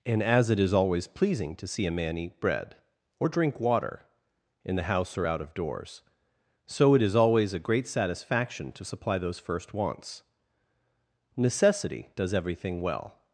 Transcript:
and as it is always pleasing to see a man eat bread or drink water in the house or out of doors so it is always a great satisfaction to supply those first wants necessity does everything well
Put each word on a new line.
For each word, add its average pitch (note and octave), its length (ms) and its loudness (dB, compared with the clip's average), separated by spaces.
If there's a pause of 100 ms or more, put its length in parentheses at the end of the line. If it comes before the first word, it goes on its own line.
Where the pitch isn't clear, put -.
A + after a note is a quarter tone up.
and A2 180 0
as A#2 260 4
it G#2+ 100 4
is G2 140 4
always F#2 340 2
pleasing A2+ 500 -2
to G2 100 -12
see G2+ 180 -4
a E2+ 60 0
man E2 260 -2
eat E2+ 220 -8
bread C2+ 360 -2 (440)
or E3 100 0
drink D#3+ 300 0
water A#2 460 -2 (580)
in F#2 120 -2
the F2+ 80 0
house F#2 340 -2
or F2+ 100 0
out E2 160 -2
of D2+ 120 -12
doors D2 480 -8 (640)
so C#3 280 6
it B2+ 80 6
is G2+ 140 2
always A2+ 380 6
a F2 60 -4
great A#2 280 0
satisfaction G#2 880 -4
to - 100 -16
supply - 340 -4
those F2+ 220 -4
first - 340 -8
wants - 480 -8 (1120)
necessity B2 800 0
does F#2+ 180 -2
everything F2 480 -4
well F2 380 -6 (140)